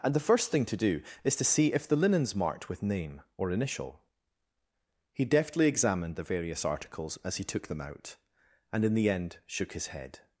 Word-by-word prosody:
And 130 - +2
the 150 - +3
first 235 +8 +4
thing 150 - +2
to 110 - -4
do 105 -5 +1 0.2
is - - +3
to - - -1
see 150 0 +5
if 145 +1 -1
the 150 - +4
linen's 150 - +3
marked 95 - -2
with 90 0 -8
name 85 -9 -4 0.2
or 95 -1 -2
initial." 130 +8 -3 1.1
He 135 - 0
deftly 150 +4 +4
examined 95 - +2
the 80 - -6
various 85 -1 -3
articles 80 -1 -5
as - - -3
he - - -5
took - - -5
them 75 - -6
out, 70 0 -12 0.6
and 110 0 0
in 110 0 +3
the 110 -1 +4
end 90 -3 -3
shook - - -5
his - - -4
head. - - -13
110 Hz, 200 wpm, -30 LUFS, -, 1.1 s, see